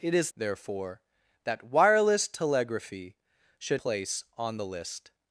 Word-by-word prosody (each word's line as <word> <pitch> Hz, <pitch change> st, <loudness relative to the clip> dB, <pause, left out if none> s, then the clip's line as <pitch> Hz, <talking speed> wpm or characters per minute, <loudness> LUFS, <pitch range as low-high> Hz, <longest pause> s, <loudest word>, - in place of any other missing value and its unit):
It 170 Hz, +1 st, 0 dB
is 170 Hz, -1 st, +2 dB
therefore, 95 Hz, -3 st, -6 dB, 0.4 s
that -, -, -3 dB
wireless 210 Hz, -, +6 dB
telegraphy 115 Hz, -, -3 dB, 0.4 s
should -, -, -2 dB
place 95 Hz, -1 st, -3 dB
on 115 Hz, -1 st, -4 dB
the 105 Hz, -, -5 dB
list. 95 Hz, -3 st, -9 dB
115 Hz, 125 wpm, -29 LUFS, -, 0.4 s, wireless